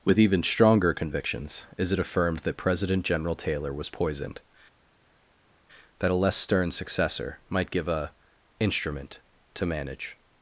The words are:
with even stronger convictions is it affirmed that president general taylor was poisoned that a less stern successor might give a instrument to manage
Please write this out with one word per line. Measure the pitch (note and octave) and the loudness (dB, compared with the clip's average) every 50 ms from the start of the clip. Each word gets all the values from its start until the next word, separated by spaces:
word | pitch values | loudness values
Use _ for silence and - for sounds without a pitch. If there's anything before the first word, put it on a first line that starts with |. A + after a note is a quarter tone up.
| _ | _
with | - F#2+ | 4 6
even | G2+ A2 G2+ F#2+ F2+ | 6 6 6 4 2
stronger | E2+ - - - A2+ A2 A2+ G#2+ F#2 E2+ D#2+ | 2 0 4 6 6 6 8 6 4 2 0
convictions | - E2+ D#2 C#2+ D2 - - - A#1+ C#2+ D2 - - - - - | 0 -4 -4 -4 -4 -4 -4 -8 -8 -8 -8 -10 -10 -12 -12 -6
is | - F#2+ F2 | -4 -2 0
it | F#2+ F2+ | 0 -2
affirmed | F2 - - F#2 F2 E2+ E2 D#2 | -2 -2 0 0 0 0 0 -2
that | - E2+ D2 | -4 -6 -6
president | - - F#2 F#2 F2 G2 F2+ F#2+ F#2+ E2+ | -2 0 0 0 0 0 0 0 0 0
general | - F2 D#2+ D#2+ E2+ E2 | 0 -2 -2 0 -4 -4
taylor | - - E2 D#2 D2 D2+ C#2 C#2 | -4 -2 -4 -4 -2 -4 -6 -6
was | C#2+ D2+ - | -6 -8 -8
poisoned | - - F2 D#2+ D2+ C#2 C#2 - - - _ _ _ _ - - _ _ _ _ _ _ _ _ _ _ _ _ _ _ _ _ _ _ _ _ - - - _ _ _ | -4 -2 -2 -2 -2 -6 -8 -10 -10 -16 _ _ _ _ -20 -20 _ _ _ _ _ _ _ _ _ _ _ _ _ _ _ _ _ _ _ _ -20 -20 -20 _ _ _
that | - F#2 | 0 2
a | F#2 | 2
less | F2+ F#2+ F#2+ - | 4 2 4 4
stern | - - - G#2 F#2 F2+ F2 | 2 2 2 2 2 2 0
successor | - - F#2 - - - F2 D#2 - - A#1 C#2 - - _ _ | -2 -4 -2 -2 0 0 2 0 0 -2 -2 -6 -10 -12 _ _
might | F#2+ F#2 F2+ - | -2 -2 -2 0
give | - F2+ D#2 | -2 -2 -2
a | E2+ E2 D#2 D2 D2 _ _ _ _ _ _ _ _ _ _ | 0 -2 -2 -4 -6 _ _ _ _ _ _ _ _ _ _
instrument | A2 G2+ - - - D#2+ D2 C#2 C2+ - - - _ _ _ _ _ _ _ | -2 0 0 -2 -4 -4 -6 -6 -10 -12 -16 -20 _ _ _ _ _ _ _
to | - G2 | -4 -2
manage | F2 D#2+ D2+ C#2+ C#2 C#2+ - - - - _ _ _ _ _ | -2 -2 -4 -4 -8 -10 -10 -12 -14 -14 _ _ _ _ _